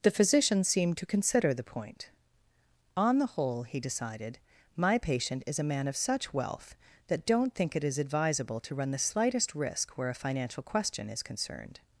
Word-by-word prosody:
The 210 - +7
physician 210 0 +6
seemed 175 -3 +3
to 185 - -6
consider 205 - +3
the 125 0 -7
point. 115 -2 -11 0.9
"On 240 +7 +5
the 270 -8 -1
whole," 125 -5 -1
he 125 +3 -6
decided, 115 -2 -6 0.4
"my 185 +6 +4
patient 130 - -2
is 150 - -3
a 150 -1 -1
man 140 -1 -1
of 135 - -3
such 260 - 0
wealth - - -5 0.3
that - - -3
don't 240 +2 +3
think 175 -5 -2
it 160 - -1
is 145 -1 -1
advisable 150 -5 0
to 145 - -9
run 140 -1 -3
the 135 -1 +1
slightest 235 +2 +2
risk 145 -3 -3
where 125 -1 -1
a 125 - -8
financial 135 -3 -4
question 210 - -2
is 115 +1 -4
concerned. - - -8
150 Hz, 185 wpm, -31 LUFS, 130-205 Hz, 0.9 s, The